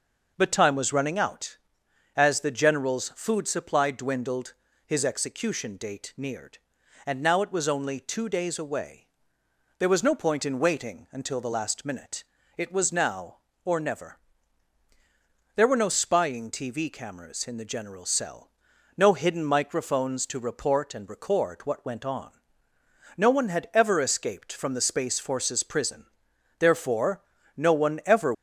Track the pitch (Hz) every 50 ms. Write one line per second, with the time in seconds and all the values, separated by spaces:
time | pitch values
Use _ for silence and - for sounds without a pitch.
0 | _ _ _ _ _ _ _ - 185 185 - - 175 147 139 139 127 - 143 143
1 | 139 147 165 208 185 113 - - - - - _ _ _ _ _ _ _ _ _
2 | _ _ _ 143 143 147 139 - - 147 127 107 147 151 156 147 131 135 127 127
3 | - - - - - - 226 208 160 - - 175 - - - 147 139 143 135 -
4 | 127 131 135 127 120 131 127 127 123 - - _ _ _ _ _ _ _ 156 143
5 | 131 131 - - - 131 _ - - 226 180 - - 117 101 95 113 104 101 98
6 | - - _ - 135 139 120 87 69 - - - _ _ _ _ _ _ _ -
7 | - 143 139 131 147 160 175 185 208 185 180 175 147 151 143 139 139 139 135 123
8 | _ - - 220 226 220 185 175 175 175 156 - 160 143 147 127 87 71 69 -
9 | _ _ _ _ _ _ _ _ _ _ _ _ _ _ _ _ 185 180 190 170
10 | 180 277 311 - - 160 151 139 - 143 135 127 143 170 165 131 - 117 90 80
11 | - _ - 135 131 - 139 123 113 120 117 110 107 - - - - 143 135 113
12 | - _ - - - _ _ _ _ _ _ - 175 170 180 190 185 185 175 175
13 | 160 123 98 95 90 85 - _ _ _ _ _ _ 180 175 160 156 143 113 -
14 | 87 - - _ _ _ _ _ _ _ _ _ _ _ _ _ _ _ _ _
15 | _ _ _ _ _ _ _ _ _ _ _ - 214 254 269 233 220 185 - -
16 | - _ 175 175 175 151 127 117 113 110 - - 139 127 117 151 160 139 - -
17 | 127 107 92 90 85 82 - - - 127 120 113 113 110 - 117 107 101 98 90
18 | 90 - - - 113 82 67 60 - _ _ _ _ _ _ _ _ _ _ -
19 | 190 208 185 139 147 180 165 170 156 143 143 147 143 - - 165 - - 143 131
20 | 131 131 131 127 - - - 131 113 120 - - - 147 139 143 147 _ - 110
21 | 101 95 104 _ - - 202 185 123 90 85 _ - 139 139 - _ 131 120 110
22 | - 135 135 117 - - _ _ _ _ _ _ _ _ _ _ _ _ _ _
23 | _ - - - 190 240 262 285 262 202 175 170 - - - 220 226 214 196 160
24 | 135 123 - - - 123 98 - - - - - - 139 131 123 - - - 147
25 | 131 123 - - - - 135 123 - - 127 113 - _ - 156 123 - 113 110
26 | - _ _ _ _ _ _ _ _ _ _ _ 165 170 160 - - 135 117 110
27 | 123 180 196 - _ _ _ _ _ _ _ - 147 170 165 147 151 151 151 156
28 | - 185 220 214 - 139 113 _